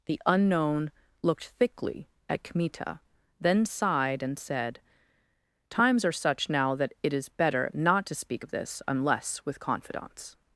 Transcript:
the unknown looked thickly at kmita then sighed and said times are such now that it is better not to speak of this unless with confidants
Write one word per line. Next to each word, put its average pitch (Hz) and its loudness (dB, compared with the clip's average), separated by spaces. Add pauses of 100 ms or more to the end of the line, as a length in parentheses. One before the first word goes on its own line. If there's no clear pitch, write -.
the - -4
unknown 160 4 (300)
looked - 0
thickly - -2 (200)
at - -2
kmita - -4 (400)
then 190 4
sighed 135 0
and 135 -4
said 123 -6 (920)
times 240 4
are 180 2
such - -2
now 135 2
that 135 -2 (100)
it 147 2
is 139 -2
better 139 0
not 175 2
to - -8
speak - -6
of - -12
this - -6
unless 135 -2
with 143 -8
confidants - -8 (180)